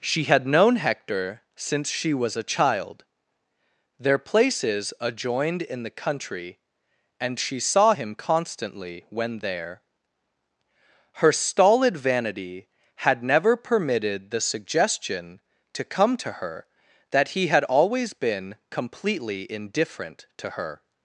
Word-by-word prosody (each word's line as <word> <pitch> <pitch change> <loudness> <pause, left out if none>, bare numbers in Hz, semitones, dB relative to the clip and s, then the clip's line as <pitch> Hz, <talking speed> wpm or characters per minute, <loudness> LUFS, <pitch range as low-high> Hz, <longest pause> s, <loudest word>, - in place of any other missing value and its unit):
She 160 - +1
had 140 -2 +4
known 195 - +6
Hector 95 - -3
since 145 -1 -3
she 160 - -1
was 120 -6 -1
a 115 -3 -6
child. - - 0 0.9
Their 140 0 +3
places 215 - +1
adjoined 125 +8 -2
in 125 -7 -7
the 110 - -10
country, 110 - -6 0.6
and 125 0 -3
she 130 +1 -3
saw 205 - +6
him 115 - 0
constantly 105 - -4
when 115 +1 -5
there. 90 -3 -7 1.3
Her 160 - +5
stolid 210 - +5
vanity 110 -9 -3 0.3
had 125 -3 +2
never 160 - +4
permitted 115 - -1
the 115 - -3
suggestion 90 -4 -1 0.3
to - - -5
come 205 +7 +2
to 255 - -7
her - - -10 0.4
that - - +3
he 190 -2 0
had 145 -2 +5
always 205 - +2
been 95 0 -4
completely 115 - -5
indifferent 110 +10 -5
to - - -8
her. - - -8
130 Hz, 125 wpm, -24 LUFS, 105-170 Hz, 1.3 s, known